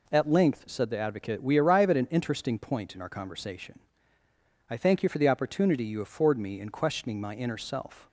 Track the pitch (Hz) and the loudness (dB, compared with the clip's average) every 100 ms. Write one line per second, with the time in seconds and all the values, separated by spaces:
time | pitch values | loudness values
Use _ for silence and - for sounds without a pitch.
0 | _ 151 151 156 165 - - - 113 110 | _ 0 4 6 6 2 -10 -4 -2 -2
1 | 107 104 - 110 131 147 151 190 202 147 | -4 -6 -6 -4 0 2 4 4 4 2
2 | 123 165 - 143 - 113 - 127 95 95 | 2 0 0 -4 -2 -4 -4 -6 -6 -12
3 | 92 104 95 85 104 90 - - _ _ | -10 -8 -10 -10 -10 -12 -16 -20 _ _
4 | _ _ _ _ _ _ _ 117 180 196 | _ _ _ _ _ _ _ 0 2 2
5 | 185 151 143 131 135 - 196 135 110 107 | 0 2 2 2 -2 0 0 0 -2 -4
6 | 101 - 156 131 98 98 104 - 156 - | -8 2 2 2 -2 -6 -10 -4 -4 -4
7 | - 104 104 107 123 113 - 135 - - | -6 -6 -6 -6 -6 -6 -8 -8 -8 -18
8 | - | -20